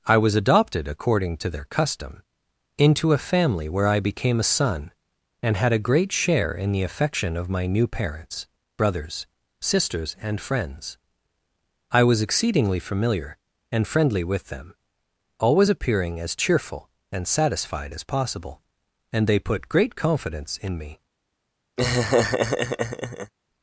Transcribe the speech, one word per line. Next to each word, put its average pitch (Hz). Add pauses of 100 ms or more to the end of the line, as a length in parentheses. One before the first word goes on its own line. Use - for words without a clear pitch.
I 113
was 110
adopted 107
according 90
to -
their 76
custom, - (540)
into 151
a 135
family 113
where 95
I 104
became 113
a 110
son, 95 (520)
and 110
had 117
a 107
great 160
share 98
in 95
the 95
affection 90
of 87
my 90
new 104
parents, 82 (300)
brothers, 87 (320)
sisters -
and 107
friends. 87 (960)
I 123
was 120
exceedingly 110
familiar 98 (360)
and 110
friendly 127
with 92
them, - (640)
always 165
appearing 95
as 82
cheerful - (220)
and 92
satisfied 80
as -
possible, 113 (520)
and 110
they 104
put -
great 220
confidence 80
in 92
me. 76 (2750)